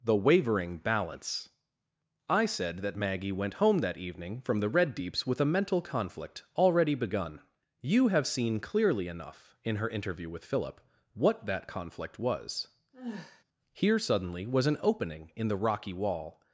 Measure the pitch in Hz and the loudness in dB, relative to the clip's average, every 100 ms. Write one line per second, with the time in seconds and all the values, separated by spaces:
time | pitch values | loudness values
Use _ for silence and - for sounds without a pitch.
0 | 113 107 107 180 120 104 87 85 - 110 | 4 4 6 6 4 0 0 -4 0 0
1 | 85 69 - - - _ _ _ _ _ | 0 -6 -8 -8 -10 _ _ _ _ _
2 | _ _ - 185 220 - 87 87 101 95 | _ _ -2 0 2 0 -4 -2 -4 -2
3 | 101 95 98 95 101 - 214 196 98 87 | -2 -2 -2 -2 -2 4 4 4 2 -4
4 | 90 87 87 117 - 110 104 151 170 117 | -8 -8 -8 -6 0 0 2 2 0 -2
5 | 90 - - 123 143 180 202 180 - 127 | -6 -4 -2 0 2 0 0 -2 0 -4
6 | 98 - 76 - _ - 185 170 156 139 | -4 -6 -10 -12 _ 4 4 6 2 2
7 | 110 101 82 76 _ _ _ _ 131 226 | 0 -2 -2 -8 _ _ _ _ 0 4
8 | 254 175 135 - 117 110 - 214 214 113 | 4 4 0 0 0 0 0 2 2 2
9 | 87 85 76 - - _ 113 107 110 110 | -2 -6 -12 -16 -20 _ -4 -2 -2 -4
10 | 98 85 82 82 - 131 71 - _ _ | -4 -6 -8 -10 -4 -4 -4 -10 _ _
11 | _ - 143 - 104 92 - 98 85 - | _ 0 0 0 -4 -6 -6 -10 -10 -8
12 | 82 - 120 80 57 - - _ _ 254 | -10 -4 -4 -4 -6 -10 -10 _ _ -12
13 | 247 208 160 - _ _ _ - 196 220 | -10 -10 -14 -20 _ _ _ 0 2 2
14 | - 107 90 87 107 131 139 151 208 214 | 2 0 0 -6 0 2 2 2 0 0
15 | 87 78 80 - 110 98 110 104 101 90 | -4 -6 -14 -4 -2 2 0 0 -4 -4
16 | 101 85 78 - _ | -2 -2 -6 -14 _